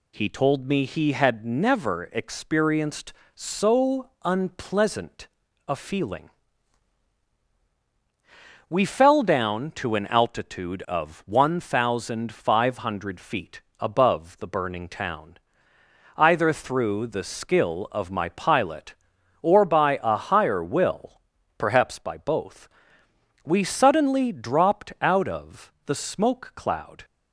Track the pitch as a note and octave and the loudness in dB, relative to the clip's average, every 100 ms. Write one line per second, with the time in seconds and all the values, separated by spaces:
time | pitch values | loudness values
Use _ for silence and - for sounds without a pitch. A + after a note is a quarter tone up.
0 | _ - G#2 - C3+ C#3+ C3 C#3+ C3+ - | _ -6 -6 0 2 2 0 -2 -2 -2
1 | D3+ B2+ C3+ A2+ A#2 B2 A3 C4 B2 E2+ | -2 2 2 2 -6 -2 0 0 -2 -6
2 | E2+ A2+ - - - D#3 D#3 D#3 D3+ - | -6 -8 -8 -14 -2 0 2 0 -4 -8
3 | - - _ - - - G#3 B3 C4 C4 | -16 -20 _ -16 -12 0 2 4 2 -2
4 | B3+ _ F3 F#3 F#3 - - F#3+ G#3+ - | -8 _ -4 -2 -2 -6 -4 0 0 -2
5 | E2+ - - _ _ _ - C#3 - G3 | -12 -18 -20 _ _ _ -8 -8 -4 -4
6 | B2+ E2+ C#2+ _ _ _ _ _ _ _ | -4 -6 -12 _ _ _ _ _ _ _
7 | _ _ _ _ _ _ _ _ _ _ | _ _ _ _ _ _ _ _ _ _
8 | _ _ _ - - - _ F3 G3 - | _ _ _ -20 -20 -20 _ 0 0 6
9 | C4+ D4+ G3+ C#3+ A2 G#2+ D3+ - B2+ G#2+ | 6 8 4 2 2 -2 -6 -6 -2 -2
10 | G2+ A#2+ A#2 - - - F2+ F#2 - F2+ | 2 2 2 -2 -10 -10 -8 -8 -4 -6
11 | D#2 E2 - A2+ D3 E3+ - C3 A#2+ A#2+ | -6 -14 -2 2 2 0 -2 -2 0 -2
12 | A2 A2+ A2+ - - A2 B2 A#2 A#2 G2+ | -6 -8 -8 -4 2 2 2 -2 -6 -6
13 | G2+ F2+ - G#2 F2+ - _ _ A2+ G#2 | -8 -12 -8 -10 -10 -20 _ _ -4 4
14 | B2 D#2+ E2 - F#2 F#2+ F2+ F2+ F2 - | 4 2 -6 -16 -6 -6 -4 -8 -10 -8
15 | F#2+ D#2 D#2 E2+ _ _ _ _ _ _ | -6 -8 -14 -20 _ _ _ _ _ _
16 | _ - D#3 E3+ D#3+ D3+ - C3 A2+ G2+ | _ 4 4 6 2 0 -4 0 0 -2
17 | A#2 G2+ - - - F3+ G2 E2 G#2 G#2 | -4 -6 -6 -12 0 2 2 -2 -6 -6
18 | F2+ F#2+ E2+ - - D3 F#2 D2+ - - | -4 -4 -6 -4 2 2 0 -8 -14 -20
19 | _ _ _ _ D#3+ G3+ F#3 D#3 D3 C#3 | _ _ _ _ 4 4 6 4 2 2
20 | A2+ G#2+ - G3 F3+ F#2+ E2+ D3 C#3+ - | 0 0 2 2 2 -2 -2 0 0 -2
21 | - _ _ _ _ _ A2 B2 A2+ - | -12 _ _ _ _ _ 2 4 2 -4
22 | - E2 - D3+ - - - _ _ _ | -12 -8 -2 -2 -4 -18 -20 _ _ _
23 | _ _ _ _ - F#3+ F3+ - C4 D#4 | _ _ _ _ -2 0 0 4 6 6
24 | C#4 C4+ B3 D3+ A2+ C#3+ F#3 - - - | 2 0 -2 -4 -2 2 2 0 -8 -2
25 | D3 F#3+ D3 E2 D2+ - - _ - C#3+ | 0 2 0 -6 -10 -20 -20 _ -6 -6
26 | - - A3+ B3+ - - - D#2+ - D#2 | -6 -2 -2 -2 -10 -8 -4 -4 -8 -20
27 | - _ _ | -20 _ _